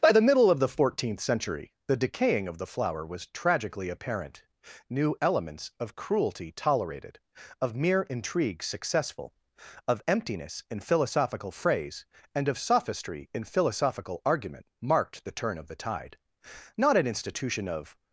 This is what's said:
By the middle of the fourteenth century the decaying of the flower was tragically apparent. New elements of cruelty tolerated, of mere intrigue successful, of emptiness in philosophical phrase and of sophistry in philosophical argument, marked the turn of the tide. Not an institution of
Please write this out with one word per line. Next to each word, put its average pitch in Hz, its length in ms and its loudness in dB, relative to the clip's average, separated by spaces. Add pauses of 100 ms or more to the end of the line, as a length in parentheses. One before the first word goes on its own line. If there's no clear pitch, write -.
By 320 100 8
the 220 100 8
middle 247 280 8
of 160 100 6
the 131 140 2
fourteenth 123 460 0
century 95 540 -2 (120)
the 139 100 2
decaying 123 520 0
of 85 100 -8
the 92 80 -6
flower 82 400 -4
was 82 220 -10
tragically 107 600 -2
apparent. 87 560 -6 (460)
New 147 320 0
elements 95 580 -2
of 113 160 -6
cruelty 110 560 -2
tolerated, 95 680 -2 (420)
of 120 140 -2
mere 180 260 2
intrigue 123 640 -2
successful, - 720 -4 (520)
of 120 200 2
emptiness 135 640 -2
in 110 80 -4
philosophical 131 720 0
phrase 87 560 -2 (260)
and 143 140 0
of 135 100 0
sophistry 101 760 -2
in 117 120 -4
philosophical 123 840 0
argument, 117 400 -2 (160)
marked 131 420 0
the - 80 -8
turn 104 280 -4
of 78 80 -14
the 82 80 -12
tide. 85 420 -6 (600)
Not 254 200 4
an 139 120 4
institution 107 580 -4
of 80 300 -6 (160)